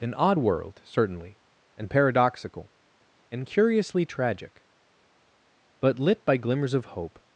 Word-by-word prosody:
An 120 +1 -5
odd 190 +5 +3
world, - - -1
certainly, 95 -2 -3 0.4
and 110 -2 -11
paradoxical, 130 -3 +1 0.6
and 130 +2 -8
curiously 210 -4 +2
tragic. 120 - -5 1.1
But 130 -1 +2
lit 205 +10 +2
by 140 -3 +5
glimmers 130 +3 -2
of 130 -4 0
hope... 85 -2 -10
130 Hz, 120 wpm, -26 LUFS, 115-145 Hz, 1.1 s, by